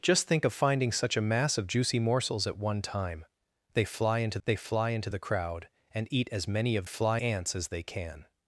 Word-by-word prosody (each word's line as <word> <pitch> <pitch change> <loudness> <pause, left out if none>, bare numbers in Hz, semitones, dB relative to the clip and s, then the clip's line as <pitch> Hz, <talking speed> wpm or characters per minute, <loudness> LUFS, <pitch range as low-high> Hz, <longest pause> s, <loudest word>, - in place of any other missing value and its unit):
Just 180 +1 +5
think 155 -5 +4
of 120 - +2
finding 135 -3 +3
such 115 0 +2
a - - +2
mass 115 +6 +2
of 105 -5 -2
juicy 120 +4 +2
morsels 115 -2 +2
at - - -5
one 105 0 -2
time. 90 -5 -5 0.5
They - - +4
fly 115 +1 0
into 110 -3 -1
they 115 - +3
fly 110 +3 -1
into 110 -3 -3
the 100 0 -4
crowd 85 -6 -4 0.2
and 110 0 -3
eat 125 -3 +2
as 100 -7 -3
many 110 +3 +1
of 95 -3 -3
fly 110 +5 0
ants 100 -7 0
as 90 -3 -3
they 85 -1 -6
can. 80 -5 -9
110 Hz, 220 wpm, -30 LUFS, 95-120 Hz, 0.5 s, Just